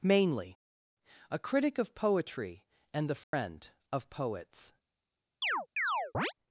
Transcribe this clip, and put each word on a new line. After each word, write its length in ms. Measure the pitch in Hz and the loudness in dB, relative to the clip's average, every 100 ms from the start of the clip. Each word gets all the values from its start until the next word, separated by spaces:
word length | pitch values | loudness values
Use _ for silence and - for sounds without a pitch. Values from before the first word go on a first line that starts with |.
Mainly. 560 | 185 196 185 123 90 - _ _ _ _ _ - - | 6 6 6 2 -4 -16 _ _ _ _ _ -20 -8
A 80 | 156 | -6
critic 400 | - 277 285 285 | 0 2 2 0
of 160 | 226 | -4
poetry 720 | - 214 196 - - 98 85 _ _ _ | 0 2 2 0 -6 -8 -8 _ _ _
and 160 | 151 151 | -2 -2
the 80 | |
friend 540 | 139 - 147 101 80 - _ _ | -2 -2 -4 -4 -8 -18 _ _
of 180 | 139 - | -6 -6
poets. 640 | - 127 98 85 - - _ _ _ _ _ _ _ - 1077 622 - - 1017 622 - 233 - _ | -4 -4 -4 -8 -20 -20 _ _ _ _ _ _ _ -4 -4 -4 -4 -2 -2 -2 -4 -4 -6 _